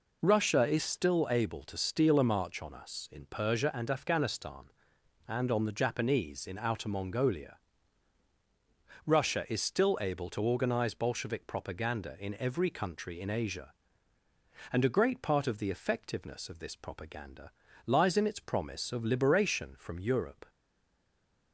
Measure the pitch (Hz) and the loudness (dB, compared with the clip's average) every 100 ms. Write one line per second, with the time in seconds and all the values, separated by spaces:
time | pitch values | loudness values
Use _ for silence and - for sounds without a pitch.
0 | _ _ 165 208 - 139 123 151 - - | _ _ 4 6 6 4 6 2 0 0
1 | 180 175 147 120 101 80 - - - - | 2 4 4 2 2 -2 -10 -4 -4 4
2 | 156 139 123 104 85 - 76 67 - - | 6 6 6 2 0 -6 -10 -12 -14 -14
3 | - 76 71 - 107 117 147 127 113 - | -12 -14 -10 -2 0 2 0 -2 -4 -4
4 | - 165 139 - 78 69 64 _ _ _ | 0 2 0 -2 -8 -12 -18 _ _ _
5 | _ _ - 113 123 110 107 104 131 - | _ _ -6 -2 2 2 2 0 -2 0
6 | 117 139 78 71 - 98 117 110 110 98 | 2 0 0 -8 -10 -4 -2 -2 -2 -4
7 | 95 110 135 82 67 - _ _ _ _ | -2 2 2 0 -8 -18 _ _ _ _
8 | _ _ _ _ _ _ _ _ _ - | _ _ _ _ _ _ _ _ _ -12
9 | - 156 - 107 - 110 - - 196 - | 2 4 4 -2 -2 -4 -2 2 2 2
10 | 98 90 87 - 110 120 123 120 117 - | -2 -4 -6 -2 0 2 2 2 0 0
11 | 117 117 110 110 - 104 - 90 113 120 | -2 -2 -4 -6 -4 -8 -6 -4 -2 -2
12 | 85 67 101 101 127 131 180 - 95 82 | -6 -8 -8 -4 -4 0 -2 0 -4 -4
13 | - 85 98 110 110 87 67 _ _ _ | -8 -6 -2 -2 -2 -4 -12 _ _ _
14 | _ _ _ _ _ - - 123 127 127 | _ _ _ _ _ -20 -2 0 2 2
15 | 131 - - 147 131 107 101 90 - 226 | 2 0 0 0 0 -2 -4 -2 -2 -4
16 | - - 78 64 - 82 80 - - 71 | -4 -8 -8 -12 -12 -10 -10 -10 -12 -10
17 | 80 80 71 67 69 _ _ - - 135 | -12 -12 -12 -16 -18 _ _ -14 2 4
18 | 185 202 208 - - 104 73 65 - 123 | 4 4 0 -2 -4 -2 -2 -8 -6 -2
19 | 113 127 135 180 202 - 67 67 - 85 | 0 2 6 6 4 -2 -6 -12 -10 -6
20 | 101 127 73 - - _ _ _ _ _ | 0 0 0 -10 -20 _ _ _ _ _
21 | _ _ _ _ _ | _ _ _ _ _